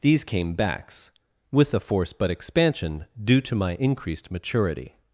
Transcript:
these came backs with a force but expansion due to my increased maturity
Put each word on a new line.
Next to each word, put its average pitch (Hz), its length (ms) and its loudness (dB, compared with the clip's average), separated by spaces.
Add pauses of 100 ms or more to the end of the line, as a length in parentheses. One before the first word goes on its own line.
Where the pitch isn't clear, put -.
these 147 220 4
came 85 320 -2
backs - 580 -6 (400)
with 139 220 4
a 113 80 0
force 95 320 0
but 92 180 -2
expansion 87 760 -2 (160)
due 123 180 4
to 127 140 -6
my 92 220 0
increased 131 540 -2
maturity 90 680 -2 (160)